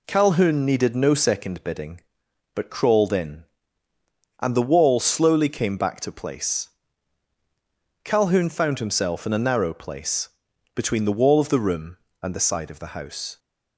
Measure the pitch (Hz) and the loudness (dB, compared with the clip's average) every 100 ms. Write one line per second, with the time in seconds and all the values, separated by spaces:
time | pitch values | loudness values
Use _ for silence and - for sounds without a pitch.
0 | - 196 202 165 180 147 135 131 123 123 | 0 2 4 4 4 2 2 2 2 4
1 | 139 143 - 104 98 90 85 78 76 87 | 2 4 2 0 -4 -6 -6 -8 -10 -14
2 | _ _ _ _ _ - - - 131 110 | _ _ _ _ _ -8 -6 -2 4 4
3 | 104 98 78 76 - _ _ _ _ _ | 4 0 -4 -10 -18 _ _ _ _ _
4 | _ _ _ _ 123 123 123 170 151 123 | _ _ _ _ -2 0 2 4 6 4
5 | - - 160 160 147 - 107 98 95 - | 0 2 2 4 0 -2 -4 -2 -4 -4
6 | - - 82 67 - - - _ _ _ | -14 -10 -12 -8 -6 -6 -8 _ _ _
7 | _ _ _ _ _ _ _ _ _ _ | _ _ _ _ _ _ _ _ _ _
8 | - 214 196 185 170 - 156 135 110 - | -2 0 4 2 0 -2 -2 -2 -4 -2
9 | 92 85 110 107 123 123 85 80 - 71 | -2 -4 -2 -2 0 0 -2 -4 -12 -10
10 | - - - _ _ _ _ - - 117 | -6 -6 -8 _ _ _ _ -6 -2 0
11 | 104 101 131 151 147 135 101 85 80 90 | 0 2 4 4 2 0 0 -4 -8 -18
12 | _ _ 92 85 - 85 78 76 76 82 | _ _ -8 -4 -4 -4 -8 -14 -12 -12
13 | 73 - - - _ _ _ | -12 -12 -14 -16 _ _ _